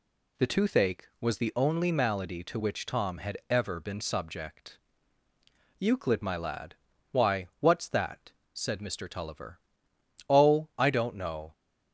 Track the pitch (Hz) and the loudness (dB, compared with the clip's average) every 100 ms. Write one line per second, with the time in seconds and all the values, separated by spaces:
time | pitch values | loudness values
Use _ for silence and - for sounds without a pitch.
0 | _ _ _ _ 127 - 202 117 95 92 | _ _ _ _ 0 2 2 2 2 -2
1 | - _ 117 107 113 - 143 165 175 156 | -14 _ -2 0 -2 0 0 2 0 0
2 | 120 101 90 87 - 113 104 - - 123 | 0 -2 -4 -8 -6 -4 -2 -4 -4 -2
3 | 98 87 107 95 _ 123 107 85 101 101 | -2 -4 -8 -8 _ 0 0 -6 -6 -6
4 | - 104 82 85 78 _ - - _ _ | -4 -4 -4 -8 -10 _ -20 -20 _ _
5 | _ _ _ _ _ _ _ _ 196 254 | _ _ _ _ _ _ _ _ 0 0
6 | - 110 98 87 82 71 - - _ _ | 2 0 0 -4 -4 -6 -12 -18 _ _
7 | _ 131 110 95 90 _ 156 170 - 113 | _ 2 2 2 -6 _ 2 2 0 -2
8 | 90 - - _ _ - - 101 101 - | -2 -8 -20 _ _ -8 -6 -6 -8 -8
9 | 92 92 80 76 55 - _ _ _ _ | -8 -8 -8 -10 -14 -16 _ _ _ _
10 | _ - - 139 147 151 156 - 135 131 | _ -20 4 8 8 6 0 0 2 2
11 | 120 104 87 78 78 _ _ _ _ | -2 -4 -6 -6 -10 _ _ _ _